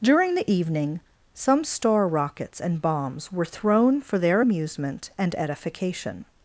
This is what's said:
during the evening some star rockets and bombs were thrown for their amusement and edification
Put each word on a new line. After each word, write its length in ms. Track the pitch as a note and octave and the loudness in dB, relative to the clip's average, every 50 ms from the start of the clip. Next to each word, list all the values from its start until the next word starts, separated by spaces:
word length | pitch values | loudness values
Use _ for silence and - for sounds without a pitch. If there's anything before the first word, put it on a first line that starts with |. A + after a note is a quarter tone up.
| G#3+ | 6
during 300 | A#3+ C#4+ E4 F#4 F#4 F4 | 6 6 6 4 2 0
the 160 | F4+ - - | 0 2 2
evening 480 | G3+ F3+ E3+ D#3+ D#3+ D3+ D3 D3 D#3 F3 _ _ _ _ _ _ _ | 2 2 2 0 0 -2 -2 -2 -4 -6 _ _ _ _ _ _ _
some 280 | - - C4 C4+ D4 D#4+ | -4 2 2 2 2 2
star 440 | - - - - A3+ G#3+ G#3+ G3+ | -4 -6 0 0 2 2 4 2
rockets 520 | F3 D#3+ D3+ C#3+ C#3+ - - C3 - - - | 2 0 0 -2 -2 -6 -10 -10 -10 -8 -6
and 220 | - F3 E3+ D#3 | -4 -2 -2 0
bombs 500 | D3 D#3+ D#3 D3 C#3 C3 B2+ D3+ - - | 0 0 0 0 -2 -6 -8 -10 -12 -8
were 140 | F#3 F3+ E3+ | -4 -4 -4
thrown 560 | - - - - G#3+ G#3 A3 A#3+ C4 C4+ C#4+ | -4 -6 -2 2 4 4 6 6 4 2 0
for 160 | C4 - - | -2 -2 -2
their 240 | F#3+ F3 E3+ F3 | 0 2 2 4
amusement 720 | G#3+ C4 A#3+ G#3 E3 D#3 D#3 - - C#3+ C#3 C#3 - - - _ | 4 4 2 2 0 -2 -6 -6 -6 -6 -6 -6 -8 -12 -14 _
and 180 | - G3 F3 E3+ | -2 -2 -2 -2
edification 880 | - D#3 D3 C#3+ - - E3 - - F#3+ F#3 F3 - - G#2+ G2 F2 - _ _ _ | -2 -4 -4 -6 -6 -8 -10 -6 -4 -6 -6 -6 -6 -8 -10 -10 -10 -16 _ _ _